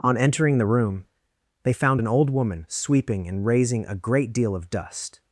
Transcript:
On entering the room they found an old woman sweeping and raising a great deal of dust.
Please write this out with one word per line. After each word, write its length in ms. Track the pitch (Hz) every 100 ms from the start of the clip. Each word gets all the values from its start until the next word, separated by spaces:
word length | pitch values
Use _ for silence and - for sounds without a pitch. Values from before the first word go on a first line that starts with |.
On 140 | 123 120
entering 400 | 135 143 156 131
the 80 |
room 400 | 104 120 110 95 95 _ _ _ _ _
they 100 | 127
found 280 | 123 139 135
an 80 | 110
old 240 | 123 143
woman 360 | 135 117 82 80
sweeping 580 | - - 139 - 101 87
and 180 | 98
raising 400 | 104 120 120 120 -
a 100 | 95
great 360 | 107 135 120
deal 220 | 117 113
of 160 | 95 85
dust. 480 | 101 - - - - _